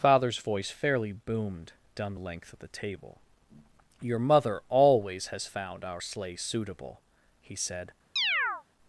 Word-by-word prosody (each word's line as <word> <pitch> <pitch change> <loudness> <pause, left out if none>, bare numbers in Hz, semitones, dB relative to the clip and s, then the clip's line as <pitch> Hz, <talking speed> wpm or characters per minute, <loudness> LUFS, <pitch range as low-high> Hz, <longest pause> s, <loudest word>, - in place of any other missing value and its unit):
Father's 130 -5 +6
voice 100 -3 -3
fairly 125 -8 0
boomed 105 -5 -6 0.2
down 100 -2 -6
the 95 -1 -12
length 85 -2 -11
of - - -21
the - - -17
table. 100 -3 -10 0.8
"Your 120 -2 -2
mother 145 +4 +5
always 110 -9 +6
has - - -6
found - - -8
our 90 -1 -8
sleigh 90 0 -8
suitable," 105 0 -6 0.4
he - - -16
said. 90 0 -4
105 Hz, 135 wpm, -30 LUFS, 95-120 Hz, 0.8 s, Father's